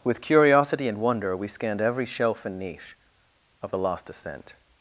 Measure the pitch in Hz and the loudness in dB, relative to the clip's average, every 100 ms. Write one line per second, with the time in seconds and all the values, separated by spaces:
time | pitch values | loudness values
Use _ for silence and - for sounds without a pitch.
0 | 127 113 - 156 147 143 143 143 131 104 | -2 -4 4 6 8 6 4 -2 -2 0
1 | 117 117 95 92 101 - 113 104 110 123 | 0 0 -2 -4 -6 -6 -4 0 0 -2
2 | 120 - 117 107 107 92 92 78 - - | -6 0 0 0 -8 -8 -10 -12 -18 -20
3 | _ _ _ _ _ _ 101 95 92 87 | _ _ _ _ _ _ -8 -2 -2 -4
4 | - - - 69 - - _ _ | -10 -14 -12 -12 -16 -20 _ _